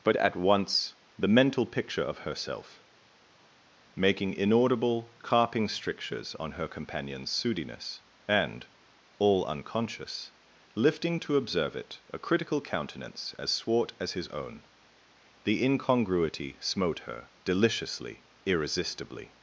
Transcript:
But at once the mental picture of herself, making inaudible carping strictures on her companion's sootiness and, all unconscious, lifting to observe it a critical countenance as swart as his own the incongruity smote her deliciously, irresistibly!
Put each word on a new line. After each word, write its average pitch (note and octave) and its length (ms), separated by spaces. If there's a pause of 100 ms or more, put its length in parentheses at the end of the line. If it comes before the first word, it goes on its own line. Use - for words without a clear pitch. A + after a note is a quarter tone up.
But A2 140
at F#2 200
once F#2+ 580 (240)
the G#2+ 100
mental B2+ 380
picture - 360
of C2+ 180
herself, - 640 (1120)
making F#2+ 400
inaudible A#2 800 (100)
carping A#2 460
strictures - 720
on D2+ 120
her E2 140
companion's C#2 640
sootiness D#2 720 (260)
and, D2 400 (540)
all G2+ 240
unconscious, - 880 (420)
lifting D#3+ 460
to D3 160
observe E2+ 400
it - 240 (120)
a D#2+ 60
critical E3 420
countenance - 800
as - 140
swart A2+ 480
as F#2 120
his F2 160
own B1 340 (840)
the G#2 180
incongruity F#2 960
smote F2+ 420
her A#1 280 (160)
deliciously, F2+ 760 (240)
irresistibly! C#2+ 840 (100)